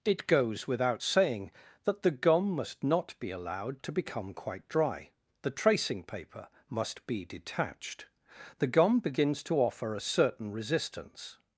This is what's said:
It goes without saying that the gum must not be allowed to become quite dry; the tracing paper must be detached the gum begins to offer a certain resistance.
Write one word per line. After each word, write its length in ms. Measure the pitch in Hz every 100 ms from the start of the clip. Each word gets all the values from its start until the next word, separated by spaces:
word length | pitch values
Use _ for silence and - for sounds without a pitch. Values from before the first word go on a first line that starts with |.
It 220 | - 190 -
goes 400 | 151 120 104 -
without 360 | 120 127 113
saying 500 | - 190 175 110 98 - - _
that 200 | - 196
the 80 | 180
gum 400 | 127 170 165 202
must 320 | 165 110 -
not 320 | 135 170 - -
be 120 | 101
allowed 520 | 90 87 92 110 139
to 80 | -
become 420 | 156 - - 95
quite 340 | 92 - 95 _
dry; 440 | 156 151 76 - _ _ _
the 100 | 135
tracing 520 | - 220 220 - 104
paper 440 | - 98 78 107 - _ _
must 360 | 110 110 - -
be 180 | 110
detached 800 | 87 87 - - 110 64 - - - _ _ - - -
the 80 | 131
gum 320 | 160 180 240
begins 440 | - 131 143 147
to 120 | -
offer 400 | 160 117 - 113
a 60 | 104
certain 500 | - - 135 - 107
resistance. 880 | 107 110 156 - - 80 - - - _